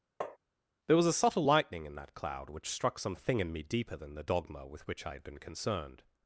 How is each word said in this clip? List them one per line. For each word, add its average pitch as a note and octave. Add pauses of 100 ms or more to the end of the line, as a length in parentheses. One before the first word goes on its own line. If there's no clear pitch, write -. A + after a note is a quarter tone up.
(880)
There D#3+
was E3+
a E3+
subtle F#3
lightning C#3
in D2
that C#2+
cloud C#2+
which D2
struck -
some G2
thing A#2+
in E2+
me D#2+
deeper A2+
than D2
the D2+
dogma D#2
with D2
which -
I D2+
had C2
been C#2+
concerned. E2 (220)